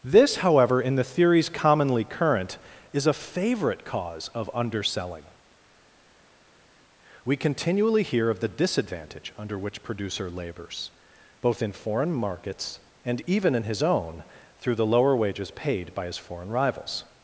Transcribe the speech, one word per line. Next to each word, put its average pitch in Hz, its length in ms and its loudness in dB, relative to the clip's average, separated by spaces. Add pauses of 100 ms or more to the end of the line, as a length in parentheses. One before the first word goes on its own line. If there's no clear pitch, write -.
This, 202 340 8
however, 127 440 6
in 131 140 0
the 127 80 2
theories 170 460 4
commonly 143 540 2
current, 110 540 0 (340)
is 143 140 -2
a 151 80 4
favorite 185 720 -2
cause 85 480 -6
of 110 200 -6
underselling. 101 720 -4 (2000)
We 135 120 2
continually 202 640 0
hear 117 280 2
of 98 100 -2
the 113 80 -2
disadvantage 95 920 -4
under 104 200 -8
which] 101 240 -8
producer 98 480 -6
labors, 87 600 -10 (500)
both 123 200 2
in 104 100 -2
foreign 120 400 -2
markets 101 680 -6 (240)
and 123 220 -4
even 185 280 2
in 113 100 0
his 107 180 -4
own, 87 420 -2 (340)
through 120 180 -2
the 110 100 2
lower 123 300 4
wages 101 340 -2
paid 95 440 -6
by 90 120 -6
his 87 120 -8
foreign 90 320 -12
rivals. - 540 -4 (200)